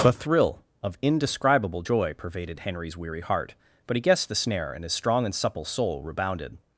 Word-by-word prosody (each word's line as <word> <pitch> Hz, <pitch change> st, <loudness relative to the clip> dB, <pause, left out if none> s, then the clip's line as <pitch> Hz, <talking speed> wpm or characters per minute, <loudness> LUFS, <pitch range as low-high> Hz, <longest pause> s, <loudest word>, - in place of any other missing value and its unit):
A 125 Hz, -, +10 dB
thrill 155 Hz, +6 st, +2 dB, 0.2 s
of 100 Hz, -3 st, -5 dB
indescribable 135 Hz, -, +3 dB
joy 115 Hz, +6 st, +1 dB
pervaded 85 Hz, -1 st, -9 dB
Henry's 85 Hz, -4 st, -6 dB
weary 80 Hz, -1 st, -8 dB
heart, -, -, -2 dB, 0.3 s
but 120 Hz, -, -1 dB
he -, -, +1 dB
guessed 185 Hz, +5 st, +5 dB
the 105 Hz, -, -5 dB
snare 100 Hz, -7 st, 0 dB
and 85 Hz, -, -10 dB
his 85 Hz, -, -3 dB
strong 120 Hz, +4 st, +2 dB
and 100 Hz, -5 st, -3 dB
supple -, -, -1 dB
soul 70 Hz, -, -2 dB
rebounded. 85 Hz, +1 st, -5 dB
95 Hz, 185 wpm, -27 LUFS, 85-125 Hz, 0.3 s, A